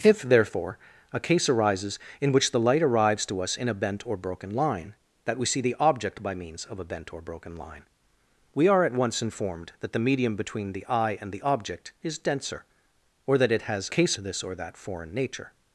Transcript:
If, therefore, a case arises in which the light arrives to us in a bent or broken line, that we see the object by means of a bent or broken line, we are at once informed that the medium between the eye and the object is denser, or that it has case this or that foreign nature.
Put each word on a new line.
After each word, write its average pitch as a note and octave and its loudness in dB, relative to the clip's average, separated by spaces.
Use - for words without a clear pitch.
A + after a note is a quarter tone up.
If, G#3 6
therefore, G#2 4
a A#2+ -4
case - 2
arises G#2 2
in C#3 2
which C3 4
the B2+ 2
light B2 4
arrives A2 4
to G2 -4
us F#2 -4
in B2 -4
a A2 -2
bent G2+ -4
or A2 -4
broken F#2 -8
line, G#2+ -2
that A#2 -2
we B2+ -2
see C3 -2
the B2 0
object B2+ 0
by G2 -4
means E2+ -12
of G2+ -12
a F2+ -8
bent E2 -10
or E2 -12
broken E2 -12
line, D#2 -16
we D3 6
are F#3+ 6
at B2+ 0
once B2 0
informed F#2 -6
that - -8
the B2+ 0
medium A#2+ 2
between G#2 -6
the F#2+ -10
eye A2 0
and G2+ -10
the G2 -10
object C3 -4
is D#3+ -6
denser, - -6
or C3+ 4
that B2+ 4
it A2 2
has G2+ -4
case - 2
this G2 -8
or F#2 -8
that F2 -10
foreign E2+ -10
nature. - -6